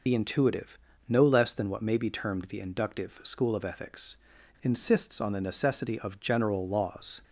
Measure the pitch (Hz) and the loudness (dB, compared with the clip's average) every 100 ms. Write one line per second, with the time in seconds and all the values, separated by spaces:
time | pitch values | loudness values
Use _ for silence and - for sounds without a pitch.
0 | 131 120 104 - 131 90 - - _ _ | 2 0 0 2 2 0 -8 -20 _ _
1 | - 120 147 127 117 - 101 101 110 113 | 2 6 8 8 4 0 -4 -2 0 0
2 | 113 - 107 95 98 104 95 92 107 - | 0 -4 -4 -4 -6 -10 -6 -4 -4 -4
3 | 90 - - - 120 107 95 - - - | -10 -10 -10 -2 0 0 -4 -8 -12 -6
4 | - - - - - _ 131 117 - 226 | -6 -6 -20 -20 -20 _ 0 0 4 2
5 | - - 104 98 95 - 143 131 120 110 | 2 -4 -4 -2 -2 0 0 0 -4 -6
6 | 101 95 - 117 107 98 92 104 92 - | -8 -8 -2 0 2 0 0 0 -2 -4
7 | - - - | -12 -12 -14